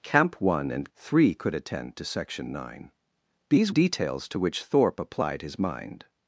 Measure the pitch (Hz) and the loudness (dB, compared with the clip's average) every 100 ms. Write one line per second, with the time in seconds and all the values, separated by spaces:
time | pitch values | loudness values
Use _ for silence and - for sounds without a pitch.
0 | - 147 156 - 95 80 69 64 - _ | 4 4 4 2 0 2 0 -4 -6 _
1 | - 156 135 - 110 76 - 76 60 - | -2 4 4 2 -4 -4 -6 -10 -10 -10
2 | 85 - 76 - 64 69 62 60 - _ | -8 -8 -8 -8 -8 -8 -12 -14 -20 _
3 | _ _ _ _ _ 156 214 147 175 - | _ _ _ _ _ 4 4 4 2 2
4 | 73 67 - 98 90 - - 143 107 - | -2 -4 -6 -2 0 -2 0 4 4 0
5 | 82 - 78 71 78 - 90 64 - - | -10 -4 -4 -4 -8 -4 -4 -4 -12 -16
6 | - _ | -20 _